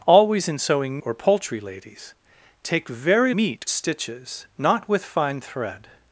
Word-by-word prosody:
Always 200 +1 +7
in 160 -4 -3
sewing 140 0 -1
or 115 -4 -4
poultry, 195 - +1
ladies, 95 -2 -15 0.5
take 165 -1 -2
very 190 - +3
meat 215 -1 -1
stitches, 125 -6 -4
not 155 +13 +1
with 205 -2 +1
fine 140 -4 -2
thread. - - -9
155 Hz, 135 wpm, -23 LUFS, 130-200 Hz, 0.5 s, Always